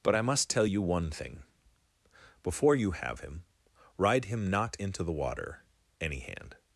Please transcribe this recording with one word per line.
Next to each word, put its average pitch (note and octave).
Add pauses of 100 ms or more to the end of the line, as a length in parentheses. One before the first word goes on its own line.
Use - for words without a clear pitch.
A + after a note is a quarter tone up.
But G2+
I A2
must C3+
tell A2
you G2+
one E2+
thing B1 (960)
before D3
you G#2+
have B1
him; E2 (520)
ride A2+
him G#2
not G#2
into G2
the E2
water, B1+ (360)
any D2+
hand. - (180)